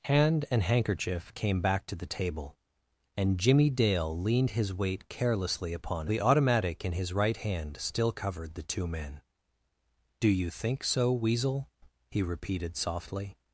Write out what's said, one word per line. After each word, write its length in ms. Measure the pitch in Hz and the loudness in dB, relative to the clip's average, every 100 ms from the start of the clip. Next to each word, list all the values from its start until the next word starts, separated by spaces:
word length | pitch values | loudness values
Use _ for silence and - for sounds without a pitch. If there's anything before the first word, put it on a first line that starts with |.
Hand 400 | - 143 151 160 143 | 2 4 4 2 2
and 140 | 117 | 2
handkerchief 680 | 87 120 110 92 - 90 - | 4 2 2 -2 -2 -4 -6
came 280 | - 104 95 | -4 0 2
back 240 | 92 95 | 2 0
to 100 | - | -2
the 120 | 85 - | -8 -8
table, 500 | - 90 78 71 - _ _ _ _ _ | -4 -4 -4 -10 -14 _ _ _ _ _
and 240 | - 98 92 | -2 0 4
Jimmie 300 | 104 143 147 | 6 6 6
Dale 480 | 123 110 92 80 82 | 4 2 4 0 -2
leaned 340 | 98 123 131 | 0 2 2
his 220 | 120 101 | 0 -2
weight 340 | 92 95 95 - | 0 -2 -4 -10
carelessly 640 | - 123 107 90 - 87 | -4 0 0 -2 -4 -6
upon 340 | 85 - 85 80 | -6 -4 -4 -2
the 140 | 110 | 0
automatic 640 | 107 143 135 120 92 82 | 4 4 4 2 0 -2
in 80 | 92 | -4
his 220 | 90 90 | -2 -2
right 220 | 95 107 113 | 0 0 0
hand 420 | 107 87 76 73 | -2 -4 -4 -6
still 340 | - - 113 | -6 0 0
covered 420 | - 98 85 80 | 0 -6 -4 -8
the 80 | 80 | -10
two 240 | - - 87 | -6 -4 -2
men. 360 | 80 71 71 _ _ _ _ _ _ _ _ _ _ | -4 -6 -10 _ _ _ _ _ _ _ _ _ _
"Do 80 | 110 | 2
you 220 | 95 87 | 4 0
think 340 | - 110 135 | -4 -4 -2
so, 280 | - 131 123 | -2 0 2
Weasel?" 580 | 127 113 117 131 135 135 _ - _ _ | 2 2 2 0 -2 -8 _ -20 _ _
he 120 | 104 | -2
repeated 540 | 90 85 - 92 82 - | -2 -4 -4 -4 -4 -4
softly. 600 | - 85 - 98 101 - _ | -4 -4 -6 -8 -8 -12 _